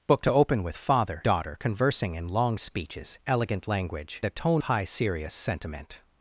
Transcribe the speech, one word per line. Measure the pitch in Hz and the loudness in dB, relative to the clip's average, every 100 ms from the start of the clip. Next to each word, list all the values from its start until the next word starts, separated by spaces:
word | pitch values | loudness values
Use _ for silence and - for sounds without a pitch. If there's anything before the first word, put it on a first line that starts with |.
| - | 4
Book | 143 | 4
to | - | 6
open | 135 147 123 | 4 4 2
with | 87 - | -2 -4
father | - 131 110 78 | 2 2 2 0
daughter | 120 90 78 76 | 0 0 -2 -4
conversing | 120 101 131 - 101 | -4 2 2 2 -2
in | 82 85 | -4 -2
long | 101 120 107 | 0 0 0
speeches, | - 101 76 - - - - | -2 -4 -8 -10 -10 -10 -2
elegant | 127 117 101 - | 0 0 -2 0
language, | 101 90 80 76 - | -2 -2 -6 -10 -6
a | 104 | -4
tone | - 165 165 | -2 2 2
high | - 113 | 2 -2
serious | 92 - 110 82 78 | 0 0 0 -2 -4
sentiment. | - - 85 80 76 71 - _ _ | -2 -2 -4 -6 -10 -12 -18 _ _